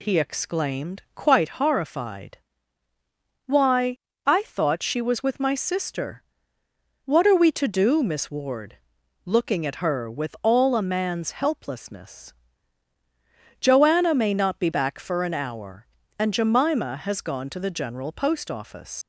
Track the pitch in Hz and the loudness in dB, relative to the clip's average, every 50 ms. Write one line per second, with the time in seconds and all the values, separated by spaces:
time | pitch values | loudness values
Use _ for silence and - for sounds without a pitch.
0 | - 214 196 165 143 _ - - - - 175 165 151 139 135 135 143 170 190 196 | -2 0 0 0 0 _ -4 -8 -6 -4 -2 -2 -2 -2 -2 -4 -6 -8 -10 -12
1 | _ _ _ - - 302 277 214 160 - - - 269 311 285 202 160 - - 143 | _ _ _ -2 4 4 4 4 4 0 -2 -2 0 0 2 0 -2 -4 -6 -8
2 | 123 113 98 98 98 92 - _ _ _ _ _ _ _ _ _ _ _ _ _ | -8 -8 -8 -10 -12 -16 -18 _ _ _ _ _ _ _ _ _ _ _ _ _
3 | _ _ _ _ _ _ _ _ _ - 269 285 269 262 254 247 247 254 247 _ | _ _ _ _ _ _ _ _ _ 0 2 4 4 4 4 2 0 -2 -4 _
4 | _ _ _ _ _ 294 311 392 440 - - - 165 147 156 - - - - 240 | _ _ _ _ _ 2 2 2 0 -4 -2 0 2 2 2 0 -2 -4 -4 -2
5 | 233 240 247 - - 269 - - 269 262 277 262 - - 381 392 - - - - | 0 -2 -2 0 0 -4 -2 0 -2 -2 -2 -2 -2 -4 -4 -4 -4 -4 -6 -6
6 | 143 98 117 120 _ _ _ _ _ _ _ _ _ _ _ _ _ _ _ _ | -6 -6 -8 -14 _ _ _ _ _ _ _ _ _ _ _ _ _ _ _ _
7 | _ - 277 330 359 415 392 339 339 330 - - 285 233 175 190 190 233 294 320 | _ 2 4 4 6 6 6 6 6 4 4 2 -2 0 2 2 2 4 4 2
8 | 269 185 151 147 - - 147 147 143 139 127 113 107 95 - _ _ _ _ _ | 2 0 -2 -4 -4 -6 -8 -6 -6 -6 -6 -6 -8 -12 -16 _ _ _ _ _
9 | _ _ _ _ _ 175 196 233 - - 220 170 160 143 - - 180 165 147 127 | _ _ _ _ _ 0 0 0 2 2 -2 -2 -2 -4 -4 -2 -2 0 0 0
10 | 117 113 117 135 151 156 - - - 220 233 247 262 269 262 226 196 185 185 185 | -4 -6 -6 -6 -6 -6 -6 -2 2 2 4 4 4 2 2 0 0 0 0 -2
11 | 185 180 175 170 165 - - - 277 285 320 _ - - 131 117 - - 110 92 | -2 -2 -2 -4 -6 -8 -6 -2 -2 -2 -2 _ -6 -8 -8 -8 -10 -14 -16 -16
12 | 92 - - - - - _ _ _ _ _ _ _ _ _ _ _ _ _ _ | -16 -18 -18 -20 -20 -20 _ _ _ _ _ _ _ _ _ _ _ _ _ _
13 | _ _ _ _ _ _ _ _ _ _ _ _ - 254 254 269 294 302 330 349 | _ _ _ _ _ _ _ _ _ _ _ _ 4 6 6 8 6 6 6 4
14 | 349 339 311 262 226 208 202 196 196 190 180 _ 185 165 160 160 135 139 _ - | 4 4 2 2 2 2 2 2 0 0 0 _ -2 0 2 0 0 0 _ -8
15 | - - 180 175 180 175 170 147 139 127 117 113 104 95 92 98 - _ _ _ | -8 -4 -2 -2 -2 -2 -2 -4 -4 -6 -6 -8 -10 -12 -14 -16 -20 _ _ _
16 | _ _ _ - 214 220 190 - 226 220 220 247 285 330 320 240 147 127 127 147 | _ _ _ -2 -2 0 0 0 2 4 4 4 4 2 0 0 -2 -4 -6 -6
17 | - 190 208 - _ - 143 127 131 139 - 180 185 196 170 - 143 117 120 127 | -4 -6 -6 -4 _ -6 -4 -4 -6 -6 -8 -6 -6 -6 -4 -4 -6 -6 -6 -6
18 | 131 151 - - - 294 330 - - - 135 110 104 - - 87 - - - - | -8 -8 -6 -2 -2 -2 0 -2 -4 -8 -8 -8 -8 -12 -14 -16 -14 -14 -14 -14
19 | - | -12